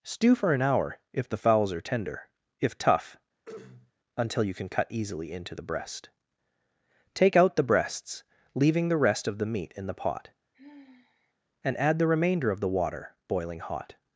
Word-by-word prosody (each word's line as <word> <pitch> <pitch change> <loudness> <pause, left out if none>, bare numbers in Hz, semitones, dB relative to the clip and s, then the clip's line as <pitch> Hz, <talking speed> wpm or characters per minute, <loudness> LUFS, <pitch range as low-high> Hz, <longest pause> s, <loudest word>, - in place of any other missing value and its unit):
Stew 240 +2 +4
for 205 -8 +2
an 135 -3 +2
hour, 135 -1 +1 0.2
if 130 -2 -4
the 110 - -3
fowls 110 -2 +4
are 85 -2 -6
tender; - - -5 0.3
if - - -1
tough, - - +2 1.0
until 115 -1 -1
you 100 -3 -2
can 95 0 -9
cut - - -1
easily 105 -8 -6
into 90 -1 -10
the - - -11
breast. - - -7 1.1
Take 190 0 +5
out 175 +1 +7
the 155 - +3
breasts, - - 0 0.3
leaving 160 +5 +3
the 165 -1 +2
rest 105 -7 +2
of 105 0 -4
the 105 - -1
meat 110 -1 -5
in 100 -1 -9
the 95 - -6
pot, - - -5 1.3
and - - -1
add 155 +2 +2
the 165 - +3
remainder 165 -6 +2
of 95 - -5
the 95 - 0
water, 95 -1 -3
boiling 85 -2 -4
hot. - - -9
115 Hz, 175 wpm, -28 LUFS, 100-160 Hz, 1.3 s, out